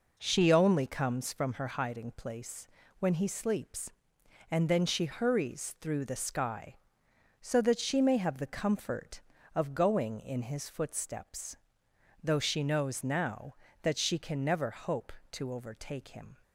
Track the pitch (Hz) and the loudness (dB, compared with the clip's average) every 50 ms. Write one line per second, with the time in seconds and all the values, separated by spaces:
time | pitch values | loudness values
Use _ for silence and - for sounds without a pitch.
0 | _ _ _ _ - - - 196 180 165 160 165 180 202 190 160 131 - - - | _ _ _ _ -4 0 4 6 8 8 8 8 8 8 6 4 2 -2 -2 -2
1 | 143 127 120 127 127 - - - 143 131 117 - 135 123 - - 131 120 120 117 | 0 0 0 -2 -4 -6 -4 -2 -2 -2 -2 -4 -6 -4 -2 -4 -4 -4 -4 -8
2 | 113 117 - - - 123 113 117 120 - - - - _ _ _ - - _ _ | -8 -10 -12 -10 -10 -10 -10 -8 -10 -12 -14 -14 -16 _ _ _ -20 -20 _ _
3 | - 185 175 156 196 190 - - - 233 214 151 - _ - - - - - _ | 2 2 2 2 2 0 -2 -2 -2 0 0 0 -2 _ -10 -10 -10 -10 -14 _
4 | _ _ _ _ _ - - - - - 160 165 165 156 170 175 180 165 - - | _ _ _ _ _ -20 -20 -20 -6 0 2 2 4 4 4 4 4 2 0 0
5 | 170 143 - - 233 240 254 220 147 120 - 147 - - - _ - 160 151 143 | -2 -2 -2 0 0 2 2 2 0 -2 -6 -8 -10 -12 -12 _ -4 -2 -2 -2
6 | 139 123 127 - - - - 156 131 117 110 - - - - _ _ _ _ _ | -2 -4 -4 -4 -6 -4 -2 -2 -2 -2 -2 -6 -10 -16 -18 _ _ _ _ _
7 | _ _ _ _ _ _ _ _ - - - 247 214 240 233 - - - - 269 | _ _ _ _ _ _ _ _ -6 2 2 4 6 4 2 2 0 0 4 4
8 | 262 269 262 233 180 170 135 139 - - - - - 208 208 - - - 120 - | 6 6 4 4 2 0 -2 -2 -8 -8 -6 -2 2 2 2 2 0 -6 -6 -6
9 | - - - - _ _ _ _ - - - 160 156 143 139 147 170 202 220 196 | -6 -12 -18 -18 _ _ _ _ -20 -4 -2 -2 -2 0 2 2 2 4 4 2
10 | 123 110 113 107 - 127 135 123 117 117 143 143 - - - - 160 - - - | 0 -2 -4 -8 -8 -4 -4 -4 -2 -4 -6 -6 -6 -10 -6 -6 -6 -4 -4 -8
11 | - - 117 110 - _ - - - - - _ _ _ _ _ _ _ _ _ | -6 -6 -8 -10 -10 _ -14 -12 -12 -12 -14 _ _ _ _ _ _ _ _ _
12 | _ _ _ - - 151 156 147 - - - 151 143 143 151 151 143 135 123 - | _ _ _ -6 0 0 0 2 2 0 0 0 2 2 2 2 0 -2 -4 -4
13 | - 131 139 175 175 123 104 - - 139 - - - - _ _ - 165 151 - | -2 -2 0 0 0 -2 -4 -8 -12 -16 -16 -18 -20 -20 _ _ -2 -2 0 2
14 | - - 180 156 - - 156 139 135 147 175 170 143 113 - - - - 165 117 | 0 0 0 -2 -4 -4 -4 -2 0 0 0 0 0 -4 -4 -8 -4 -4 -4 -4
15 | - - - - - _ - - 143 127 127 123 123 117 110 - - - 147 131 | -4 -10 -18 -18 -16 _ -8 -8 -6 -6 -6 -8 -10 -12 -14 -14 -10 -8 -8 -10
16 | - - - 110 - - 127 _ _ _ | -10 -12 -18 -16 -18 -18 -20 _ _ _